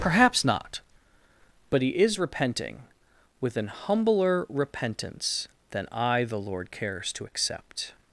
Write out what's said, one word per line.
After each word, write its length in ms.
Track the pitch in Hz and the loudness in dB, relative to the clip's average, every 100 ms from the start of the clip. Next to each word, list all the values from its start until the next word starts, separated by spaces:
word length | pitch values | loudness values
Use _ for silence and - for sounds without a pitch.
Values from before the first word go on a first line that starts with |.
"Perhaps 420 | 190 180 254 - | 4 6 6 6
not; 380 | - 101 - - _ _ _ _ _ _ _ _ _ | 2 0 -4 -14 _ _ _ _ _ _ _ _ _
but 140 | 139 | 2
he 60 | 131 | 2
is 300 | 139 220 202 | 4 2 2
repenting, 680 | 170 - 131 120 58 55 127 _ _ _ _ _ | -4 0 -2 0 -8 -10 -20 _ _ _ _ _
with 160 | 123 113 | -2 -2
an 100 | 104 | -4
humbler 800 | - - 214 226 208 185 180 - | -6 0 2 4 4 4 2 0
repentance 1000 | 139 143 - 123 107 90 - - - - _ _ | -2 -2 -2 -4 -4 -8 -6 -6 -6 -8 _ _
than 160 | 101 92 | -6 -4
I 320 | 113 120 120 | -2 2 2
the 160 | 120 107 | 0 -4
Lord 320 | 101 92 92 | -4 -6 -6
cares 400 | - 107 92 - | -6 -6 -4 -8
to 140 | - | -8
accept." 720 | 104 - - - _ - - - _ | -10 -4 -4 -4 _ -12 -12 -14 _